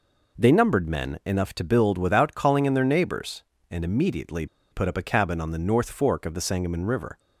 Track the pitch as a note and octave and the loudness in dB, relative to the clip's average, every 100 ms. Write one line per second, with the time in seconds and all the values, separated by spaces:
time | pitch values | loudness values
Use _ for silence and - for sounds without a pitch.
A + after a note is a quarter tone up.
0 | _ _ _ - A#2+ F3+ A#3 A2+ E2 D2+ | _ _ _ 2 6 6 4 2 0 -4
1 | C2 D2 - G2 F#2 - E2 A#2 G#2+ F2+ | -4 -6 -2 -2 -2 -4 0 4 4 2
2 | F2+ G#2 D3+ - D3 C#3+ C#3 C3+ C3 D#3 | 2 2 2 2 2 2 2 2 2 2
3 | F3 - - - _ _ _ F2 E2 A2 | 0 -6 -8 -14 _ _ _ -6 -2 0
4 | F#3 F#2 - E2+ D#2 _ _ - F#2+ F#2 | 0 -2 -6 -6 -6 _ _ -4 -2 -2
5 | - A2+ F#2 E2+ D#2+ E2 F2 A#2 A2+ - | -2 0 0 -2 -4 -4 0 0 -2 -2
6 | C#3 E2 E2 E2+ - F#2 F2+ E2+ F#2+ A#2+ | 0 0 -4 -6 -4 -2 -2 -4 -4 -4
7 | - - _ _ | -8 -16 _ _